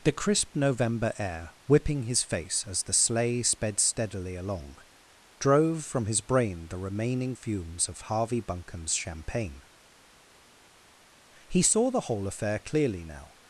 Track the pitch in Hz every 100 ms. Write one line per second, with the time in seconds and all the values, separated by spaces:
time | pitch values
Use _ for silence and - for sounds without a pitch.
0 | - - 202 208 - 156 139 123 117 117
1 | 113 - 98 82 80 - - 147 - 147
2 | 117 123 - 98 80 - - 92 - 98
3 | - 113 120 120 117 - 110 104 - -
4 | 110 95 90 90 95 92 69 65 - -
5 | - - - - 139 143 160 160 147 131
6 | 107 110 - 127 113 87 82 90 95 101
7 | 120 127 127 120 - 104 82 87 - -
8 | - 110 113 120 101 90 - 87 80 -
9 | - 80 - 120 98 69 - - - -
10 | - - - - - - - - - -
11 | - - - - - 180 - 220 254 247
12 | - 107 98 - 107 104 - 151 143 90
13 | 82 73 69 -